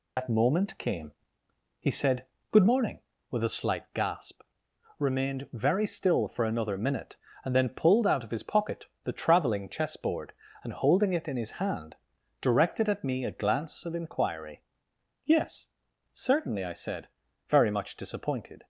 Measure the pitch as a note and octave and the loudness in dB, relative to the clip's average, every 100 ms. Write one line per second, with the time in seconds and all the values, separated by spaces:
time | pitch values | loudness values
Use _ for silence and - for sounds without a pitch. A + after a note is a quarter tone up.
0 | _ - B2 A2 A#2+ D#3 G3+ - - F2+ | _ -6 0 2 4 2 -2 -4 -4 -4
1 | D#2 _ _ _ _ _ _ _ D3 - | -8 _ _ _ _ _ _ _ -2 0
2 | C#3 B2+ - _ _ G#3+ F#3 C4 G#3+ - | 0 0 -4 _ _ 6 6 2 0 -6
3 | _ _ _ A#2+ A2+ - A2 F#2 - - | _ _ _ -2 0 0 -2 -2 -4 -4
4 | G2+ F2+ - - - _ _ _ _ - | -2 -4 -12 -18 -20 _ _ _ _ -4
5 | C#3+ C3 C3+ C3+ C#3+ A#2 B2+ F#3+ G#3+ - | -2 0 -2 -4 -8 -2 0 0 -2 0
6 | F#3 D3 G#2 - A2 A2+ G#2+ G2 A#2+ B2 | 2 2 2 0 0 0 0 0 0 -2
7 | - - - - C3 B2+ B2+ - E3 A3 | -6 -18 -20 -10 0 2 0 2 4 4
8 | G#3 C#3+ B2 A2+ - G#3 G#3 - - _ | 4 0 -2 -6 0 0 0 -8 -10 _
9 | - - - F3 D3 G2+ G2 - D#3 - | -8 -4 4 4 4 -2 -4 -4 -6 -4
10 | A2 E2+ D2+ _ - - A#2+ - C#3 F#3 | -4 -4 -6 _ -20 -12 -10 0 2 4
11 | G3 F3 - B2+ A2 - G3 G#2+ D#2+ - | 2 -2 -2 -4 -6 -4 -4 -4 -8 -18
12 | _ _ _ _ C3 A#2+ F3 - G#3 G3 | _ _ _ _ 2 4 2 2 -2 0
13 | C3+ B2+ A#2+ - G#2 B2 D#3+ - E3+ E3+ | -2 -2 -4 0 0 0 -2 -8 -6 -6
14 | E3+ - G#2+ D#2+ D#2 D2 _ _ _ _ | -4 -2 -2 -2 -10 -14 _ _ _ _
15 | _ _ - D#4 - - - _ _ _ | _ _ 0 0 2 -8 -10 _ _ _
16 | _ - - D4 A#3 G#2 F2+ E2+ - F2 | _ -8 0 0 0 -4 -4 -4 -6 -6
17 | - _ _ _ _ D3 A2+ G#2 - - | -10 _ _ _ _ 4 4 0 -4 -10
18 | G2 G2+ - C3 - - | -8 -6 -4 -4 -8 -18